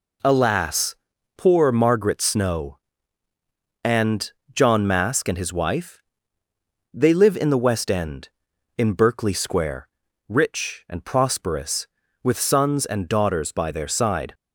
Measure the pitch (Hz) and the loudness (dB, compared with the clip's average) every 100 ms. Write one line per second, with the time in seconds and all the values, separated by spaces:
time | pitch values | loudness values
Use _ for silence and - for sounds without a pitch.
0 | _ _ 139 135 120 101 80 - - - | _ _ 2 2 2 0 -2 -4 -6 -8
1 | _ _ _ - 190 175 143 117 117 120 | _ _ _ 0 2 4 4 4 2 2
2 | 101 - - 107 95 82 71 - _ _ | 0 -2 -2 0 -2 -2 -6 -14 _ _
3 | _ _ _ _ _ _ _ _ 113 117 | _ _ _ _ _ _ _ _ -2 0
4 | 110 107 - _ _ - 127 110 101 92 | 0 -2 -6 _ _ 0 2 4 2 0
5 | 95 135 - 90 87 87 80 135 175 - | 0 -2 -4 -4 -6 -4 -2 -4 -6 -20
6 | _ _ _ _ _ _ _ _ _ - | _ _ _ _ _ _ _ _ _ 2
7 | 156 170 208 185 151 135 123 113 - 95 | 2 6 4 4 0 2 2 0 -2 -2
8 | 82 67 - _ _ _ _ - 110 95 | -2 -8 -16 _ _ _ _ -2 -2 4
9 | 113 - 107 90 - 90 78 65 - _ | 2 2 -4 -4 -2 -2 -2 -8 -14 _
10 | _ _ _ 113 160 - - - - 85 | _ _ _ -2 0 -4 -10 -12 -12 -12
11 | - 131 131 - 95 73 67 - - _ | -4 -2 0 -2 -4 -6 -6 -8 -8 _
12 | _ _ 127 117 - 139 143 143 - 104 | _ _ -4 -2 0 0 2 -2 -2 -4
13 | 87 107 104 87 73 - 80 78 76 - | -2 0 0 -2 -4 -4 -4 -6 -6 -2
14 | 113 87 67 - _ | -2 -2 -6 -14 _